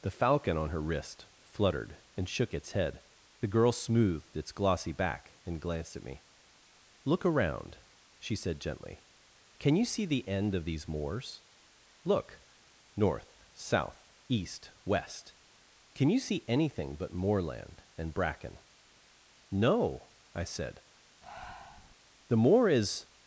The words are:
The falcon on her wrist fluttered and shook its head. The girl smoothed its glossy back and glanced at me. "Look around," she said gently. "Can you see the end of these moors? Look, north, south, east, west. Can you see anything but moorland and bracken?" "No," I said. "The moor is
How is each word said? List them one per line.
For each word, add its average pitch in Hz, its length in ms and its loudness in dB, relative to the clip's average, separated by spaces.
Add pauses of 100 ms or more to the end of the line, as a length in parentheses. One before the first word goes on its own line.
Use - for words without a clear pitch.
The 98 100 -2
falcon 123 460 2
on 78 120 -2
her 80 120 -2
wrist 78 460 -6 (120)
fluttered 73 580 -2 (200)
and 92 100 -2
shook - 260 -2
its - 180 -8
head. 82 300 -2 (380)
The 117 80 -2
girl 113 240 6
smoothed 113 640 2
its 78 160 -6
glossy 92 420 0
back - 420 -4 (100)
and 85 160 -6
glanced 82 340 -4
at - 80 -10
me. 67 200 -12 (800)
"Look 156 180 0
around," 82 540 0 (400)
she - 180 -4
said 82 260 -4
gently. 71 440 -8 (540)
"Can 147 160 4
you 226 100 4
see 220 200 -2
the 147 220 0
end 98 280 0
of 85 100 -2
these 80 220 -4
moors? 78 560 -6 (600)
Look, - 380 -2 (540)
north, 92 580 0
south, - 580 -2 (160)
east, - 440 -4 (140)
west. - 480 -2 (640)
Can 139 140 4
you 233 120 4
see - 260 -4
anything 113 480 -2
but 82 180 -8
moorland 90 680 -2 (140)
and 80 160 -6
bracken?" 82 440 -4 (920)
"No," 110 640 0 (200)
I 92 120 -4
said. - 360 -8 (1500)
"The 120 100 2
moor 190 320 8
is 120 380 2 (200)